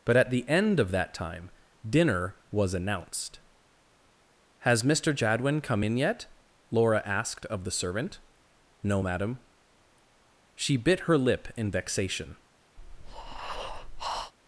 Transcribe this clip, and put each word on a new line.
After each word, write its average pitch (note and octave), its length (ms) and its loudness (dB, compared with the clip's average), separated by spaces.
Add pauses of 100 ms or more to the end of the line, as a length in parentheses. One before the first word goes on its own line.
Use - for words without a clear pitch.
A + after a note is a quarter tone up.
But A#2+ 120 4
at B2 140 4
the B2 160 0
end F#3 320 4
of G2 120 2
that F#2 220 -2
time E2+ 380 -8 (380)
dinner A2 480 2 (140)
was G2 240 2
announced. - 640 -6 (1200)
"Has A#2+ 240 4
Mister D3 300 2
Jadwin B2+ 480 2
come G#2+ 220 0
in G#2+ 140 0
yet?" D#3+ 300 0 (440)
Laura A2+ 360 4
asked - 400 -2
of F#2+ 180 -6
the - 80 -4
servant. G2+ 480 -4 (640)
"No, G2+ 180 2
madam." F#2+ 380 -2 (1160)
She C#3 200 0
bit E3 240 2
her E3 180 4
lip B2+ 380 2
in G#2+ 140 -2
vexation. F2+ 680 -4 (2000)